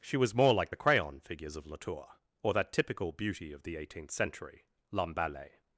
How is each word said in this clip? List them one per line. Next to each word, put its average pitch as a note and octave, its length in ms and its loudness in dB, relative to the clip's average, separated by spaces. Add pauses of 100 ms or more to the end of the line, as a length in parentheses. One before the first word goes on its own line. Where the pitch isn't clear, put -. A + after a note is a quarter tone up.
She - 160 -4
was B2 160 4
more B2+ 200 8
like F#2 180 2
the - 80 -10
crayon D#2+ 440 2
figures D2+ 360 -10
of D2 100 -10
Latour, D2+ 400 -8 (340)
or G#2 120 2
that G2 200 2
typical - 400 -2
beauty F2+ 400 -6
of C#2+ 120 -16
the E2 120 -6
eighteenth D#2 360 -10
century, - 540 -6 (260)
Lamballe. D#2+ 680 -4 (200)